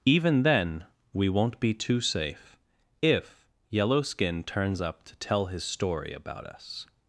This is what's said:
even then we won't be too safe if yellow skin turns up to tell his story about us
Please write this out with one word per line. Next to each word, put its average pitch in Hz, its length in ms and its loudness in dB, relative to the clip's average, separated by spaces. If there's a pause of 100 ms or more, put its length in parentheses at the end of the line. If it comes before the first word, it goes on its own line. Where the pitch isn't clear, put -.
even 156 380 6
then 90 420 2 (280)
we 98 160 2
won't 104 300 0
be 117 140 0
too 123 280 -2
safe - 560 -6 (440)
if - 460 -2 (220)
yellow 110 320 2
skin 85 420 -2
turns 98 380 -2
up 82 240 -6
to - 120 -20
tell 101 300 -2
his 90 180 -8
story - 500 -4
about - 320 -12
us - 400 -16 (220)